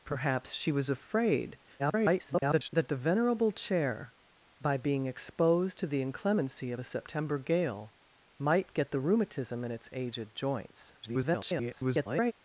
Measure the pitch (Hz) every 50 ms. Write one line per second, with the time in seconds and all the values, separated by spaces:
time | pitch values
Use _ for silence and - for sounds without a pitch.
0 | _ - 143 127 135 147 131 127 - - - - - 165 147 139 135 135 135 -
1 | - - - 220 240 220 151 123 117 - 127 - - - - - - 147 - 220
2 | 220 165 180 185 - - 135 - - 139 156 156 - - - 165 147 - 147 131
3 | 123 156 180 226 240 240 240 220 226 220 196 - - - 196 175 147 131 110 -
4 | - 117 - _ _ _ _ _ _ - _ _ - 147 139 131 117 143 139 135
5 | 135 131 127 - - - - - 165 165 170 175 180 190 - - - 151 143 139
6 | 131 135 131 - - 196 214 208 139 135 - - 135 123 123 117 123 - - 120
7 | - - - 151 156 143 147 139 127 - 165 175 175 135 104 101 107 107 _ _
8 | _ _ _ _ _ _ _ - 139 147 165 190 - - - - 139 - - 135
9 | 131 160 202 233 208 - - - 123 - 120 120 120 117 117 117 - - - 127
10 | 127 120 113 120 110 110 _ - 139 139 139 113 - - - - - - - -
11 | - 113 117 131 127 139 170 202 - - 180 139 117 120 - - 131 127 127 151
12 | 143 101 127 165 233 247 - _